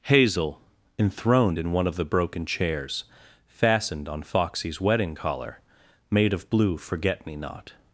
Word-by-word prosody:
Hazel, 110 - +4 0.4
enthroned 110 -2 +3
in 85 +1 -3
one 90 0 +2
of 90 - -3
the 85 -2 -2
broken 85 0 -1
chairs, 80 -6 -2 0.4
fastened 110 - +1
on 75 0 -7
Foxy's 80 0 -2
wedding 100 -5 +1
collar, - - -6 0.5
made 105 0 +4
of 95 - -5
blue 105 -7 +2
forget - - -3
me 80 - -10
not. 75 -2 -11
90 Hz, 145 wpm, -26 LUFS, 80-105 Hz, 0.5 s, Hazel